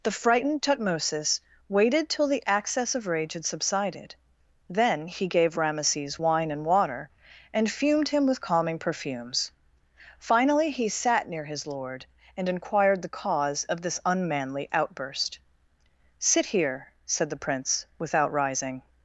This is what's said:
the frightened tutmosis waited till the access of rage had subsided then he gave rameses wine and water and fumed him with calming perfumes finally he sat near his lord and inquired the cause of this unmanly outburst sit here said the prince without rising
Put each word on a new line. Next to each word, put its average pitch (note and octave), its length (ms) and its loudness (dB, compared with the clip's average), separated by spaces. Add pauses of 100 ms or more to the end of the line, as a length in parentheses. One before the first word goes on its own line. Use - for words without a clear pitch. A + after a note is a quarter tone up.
the G#3+ 160 -2
frightened B3+ 440 4
tutmosis F3 760 0 (280)
waited A#3 400 4
till - 160 2
the C#4 220 0
access G#3 480 0
of A#3 100 -4
rage D#3+ 280 -2
had E3 120 -8
subsided F#3+ 720 -4 (520)
then F3+ 380 2
he F3+ 240 -4
gave E3 300 4
rameses D3+ 640 -2
wine D#3+ 320 2
and D3+ 160 -4
water D#3 420 2 (420)
and A3 220 2
fumed D4 380 2
him C#4+ 160 2
with C4 160 0
calming E3 360 0
perfumes B2+ 760 -6 (680)
finally D4 520 4
he A#3+ 200 -2
sat A#3+ 400 0
near D#3+ 160 -6
his D3+ 200 -8
lord C3 380 -8 (320)
and F#3 100 -4
inquired G3 540 2
the F3 160 -10
cause C#3+ 540 0
of F3 100 -2
this - 240 -4
unmanly C#3+ 680 -2
outburst - 680 -4 (800)
sit - 260 2
here C#3 480 -2 (140)
said D#3 240 -2
the D3+ 100 -8
prince - 460 -4 (120)
without D#3 340 0
rising C3+ 500 -2 (240)